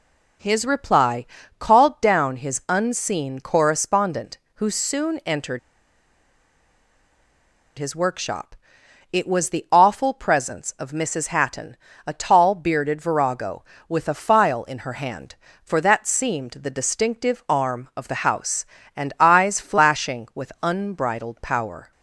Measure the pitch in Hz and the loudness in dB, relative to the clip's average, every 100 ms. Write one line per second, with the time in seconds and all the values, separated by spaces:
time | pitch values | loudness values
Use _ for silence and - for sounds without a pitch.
0 | _ _ _ _ 202 220 240 277 - 160 | _ _ _ _ -4 -2 0 -4 2 4
1 | 123 120 - - - _ - 226 294 247 | 4 0 -8 -20 -20 _ 6 6 6 4
2 | 220 185 135 131 139 127 - 185 233 240 | 2 4 2 -2 -6 -6 -2 -2 0 -4
3 | - 185 135 135 - 165 151 156 - 202 | -4 -4 -4 -8 0 2 4 2 0 0
4 | 202 147 104 - _ _ 214 - - 277 | 0 -4 -10 -18 _ _ -4 -4 -4 -4
5 | 320 320 - 151 143 123 _ _ _ _ | -4 -6 -4 -4 -4 -10 _ _ _ _
6 | _ _ _ _ _ _ _ _ _ _ | _ _ _ _ _ _ _ _ _ _
7 | _ _ _ _ _ _ _ - 143 156 | _ _ _ _ _ _ _ -12 -10 -4
8 | 180 175 - 92 - - _ _ _ _ | -4 -4 -8 -8 -10 -20 _ _ _ _
9 | _ 185 175 180 170 170 - 175 190 - | _ -4 0 -2 0 -6 4 6 6 4
10 | 269 262 - 151 127 95 - - 135 156 | -4 -2 0 0 0 -12 -14 -12 -10 -6
11 | 160 165 147 165 135 - 110 120 _ - | -4 -6 -4 0 0 -4 -16 -20 _ -14
12 | - - - 185 180 196 160 156 143 151 | -12 -10 4 6 6 2 -2 0 -2 -4
13 | 165 156 131 123 104 85 _ - _ 165 | -2 0 0 -2 -8 -10 _ -20 _ -4
14 | 160 147 - 220 185 120 - 123 131 120 | -4 -6 2 4 4 0 -6 -10 -10 -8
15 | 135 92 - - _ _ _ 160 180 214 | -10 -10 -16 -20 _ _ _ 0 4 2
16 | - - 254 160 123 135 139 131 - - | 0 -4 -4 -6 -8 -10 -8 -6 -6 -2
17 | 226 233 247 240 - 147 131 123 127 - | -4 0 -2 -4 -2 0 0 -4 -10 -14
18 | - 127 143 107 - - - - - - | -8 -2 -2 -2 -6 -8 -10 -20 -18 -8
19 | 143 - 165 180 196 196 - 156 151 151 | -8 4 6 6 4 -4 -2 4 4 2
20 | - 123 110 - 131 - 165 180 202 175 | -6 -8 -10 -12 -12 -6 -4 -4 -6 -4
21 | 127 113 117 117 - 127 110 85 - _ | -4 -4 -10 -12 -4 -4 -4 -12 -18 _